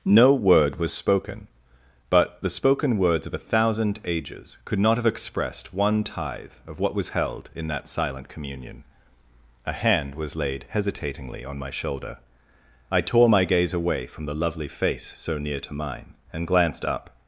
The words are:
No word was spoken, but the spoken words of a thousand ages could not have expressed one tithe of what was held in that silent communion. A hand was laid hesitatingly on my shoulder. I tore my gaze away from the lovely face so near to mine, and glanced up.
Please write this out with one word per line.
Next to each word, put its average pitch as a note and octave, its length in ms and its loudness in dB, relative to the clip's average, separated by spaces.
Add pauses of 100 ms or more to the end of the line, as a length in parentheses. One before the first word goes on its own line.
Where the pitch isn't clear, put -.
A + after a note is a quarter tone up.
No A2+ 300 8
word E2+ 460 4
was E2 120 0
spoken, F#2 560 0 (600)
but - 320 4
the F#2+ 80 0
spoken C3+ 480 2
words E2+ 300 2
of - 80 -6
a - 100 -10
thousand A2 580 0
ages - 640 -6
could G2+ 140 -2
not A2 180 4
have A#2 80 -4
expressed - 720 -4
one G#2 280 2
tithe B1+ 500 -8 (140)
of D#2+ 120 -12
what F#2+ 160 0
was G2 140 -2
held B1+ 460 -4
in D#2+ 140 -6
that D2+ 220 -4
silent C2+ 400 -4
communion. C2 560 -12 (840)
A D#2+ 60 -4
hand D#2 420 0
was D2+ 220 -6
laid C#2 320 -4
hesitatingly C#2 760 -4
on C#2 160 -8
my C2+ 100 -6
shoulder. C2+ 500 -6 (720)
I F#2 120 2
tore A#2 280 4
my G2 140 6
gaze F2+ 300 2
away E2+ 340 -2
from - 180 -10
the D2 80 -4
lovely D#2 360 -4
face - 480 -2
so D#2+ 200 -2
near D2 220 -4
to - 140 -10
mine, C#2 420 -8 (160)
and E2+ 160 -4
glanced F2 380 4
up. C#2 240 -4 (200)